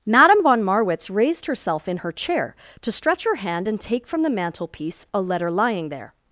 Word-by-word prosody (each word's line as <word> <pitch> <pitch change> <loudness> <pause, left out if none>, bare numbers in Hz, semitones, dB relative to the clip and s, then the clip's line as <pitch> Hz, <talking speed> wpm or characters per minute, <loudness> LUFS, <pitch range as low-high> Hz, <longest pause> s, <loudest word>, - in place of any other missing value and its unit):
Madame 270 - +8
von 255 - +4
Marwitz 195 -1 0
raised 235 - 0
herself 175 - -3
in 180 -1 -3
her 170 -1 -7
chair 345 - -3 0.3
to 230 - -3
stretch 325 - +2
her 440 -1 +1
hand 175 - -5
and 215 -1 -3
take 240 +4 -3
from 330 -1 -3
the 320 - +1
mantelpiece 170 - -5
a 205 - -1
letter 180 -2 -2
lying 200 -3 -1
there. 145 -3 -13
205 Hz, 200 wpm, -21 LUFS, 170-255 Hz, 0.3 s, Madame